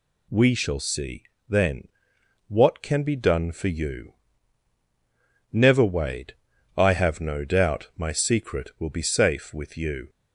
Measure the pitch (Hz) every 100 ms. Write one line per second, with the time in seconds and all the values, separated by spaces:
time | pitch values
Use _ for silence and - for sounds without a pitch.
0 | _ _ _ 101 123 123 - 69 - -
1 | 67 62 _ _ _ 101 87 64 - _
2 | _ _ _ _ _ 104 143 - - 143
3 | 143 139 95 82 82 82 98 80 76 62
4 | 55 _ _ _ _ _ _ _ _ _
5 | _ _ _ _ _ 107 127 131 110 87
6 | 73 62 65 _ _ _ _ - 95 90
7 | 90 78 80 73 71 92 85 73 - -
8 | 80 76 - 120 - 69 - _ 80 85
9 | 78 - 101 69 - 76 71 - 80 69
10 | 62 _ _